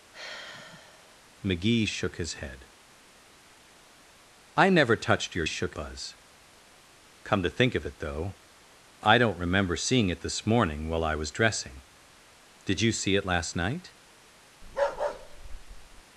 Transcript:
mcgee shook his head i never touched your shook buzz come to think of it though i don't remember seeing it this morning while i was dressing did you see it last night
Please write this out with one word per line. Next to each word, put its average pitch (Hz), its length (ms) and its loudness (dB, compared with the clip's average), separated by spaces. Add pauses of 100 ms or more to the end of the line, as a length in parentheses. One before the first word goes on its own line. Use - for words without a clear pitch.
(1400)
mcgee 101 440 2
shook - 300 -6
his 85 180 -8
head 67 320 -12 (1900)
i 170 140 6
never 135 260 6
touched - 400 0
your 82 80 -2
shook - 300 -4
buzz 69 460 -12 (1080)
come 101 180 2
to 85 80 0
think 127 240 2
of 80 120 -2
it 71 120 -12
though 78 380 -6 (640)
i 107 160 8
don't 110 220 2
remember 87 380 2
seeing 113 340 2
it 82 100 -4
this - 240 -6
morning 85 440 2
while 82 160 0
i 78 100 0
was 76 160 -4
dressing - 540 -2 (800)
did 98 180 0
you 113 100 4
see 98 240 0
it 98 100 -2
last 87 300 -2
night 107 380 -4 (2250)